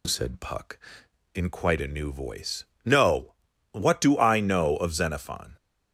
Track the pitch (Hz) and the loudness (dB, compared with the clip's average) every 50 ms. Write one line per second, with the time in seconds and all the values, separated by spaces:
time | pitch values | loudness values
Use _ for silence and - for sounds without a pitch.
0 | _ - - - - 64 62 - - - - - - _ - _ - - - - | _ -8 -8 -6 -6 -8 -8 -12 -12 -10 -10 -12 -12 _ -20 _ -20 -20 -20 -20
1 | _ _ _ _ _ _ _ 90 87 90 - - - 87 82 76 71 69 71 73 | _ _ _ _ _ _ _ -8 -6 -6 -8 -4 -2 -2 -2 -2 -4 -8 -8 -8
2 | 76 73 69 69 67 60 50 50 - - - - - _ _ _ _ 117 135 143 | -8 -8 -8 -10 -12 -12 -12 -12 -12 -12 -12 -12 -16 _ _ _ _ 6 6 8
3 | 120 90 76 64 - - _ _ _ _ _ _ _ _ - 110 90 160 170 - | 8 8 4 0 -2 -8 _ _ _ _ _ _ _ _ -10 -2 0 0 0 4
4 | - 139 143 135 120 113 110 107 104 98 95 90 80 73 73 - 87 85 78 80 | 4 2 4 6 4 4 4 2 0 0 2 2 2 0 0 -2 -2 -4 -2 -4
5 | 87 82 76 - - - - - - - - _ _ _ _ _ _ _ | -4 -4 -4 -10 -12 -14 -14 -16 -16 -20 -20 _ _ _ _ _ _ _